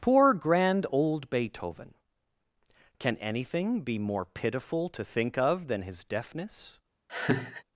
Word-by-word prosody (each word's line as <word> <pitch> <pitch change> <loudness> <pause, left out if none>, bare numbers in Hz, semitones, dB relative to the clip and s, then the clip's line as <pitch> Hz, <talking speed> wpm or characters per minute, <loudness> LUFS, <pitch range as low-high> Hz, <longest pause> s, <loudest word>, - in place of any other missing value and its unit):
Poor 270 +2 +8
grand 185 +3 +3
old 150 +1 +1
Beethoven! 110 - -4 1.0
Can - - 0
anything 165 - -2
be 115 - -3
more 100 -2 -2
pitiful 130 - -3
to - - -7
think 120 +2 -2
of 165 +6 +2
than 105 -5 -2
his 95 -1 -11
deafness? 160 - -7
135 Hz, 115 wpm, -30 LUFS, 110-175 Hz, 1.0 s, Poor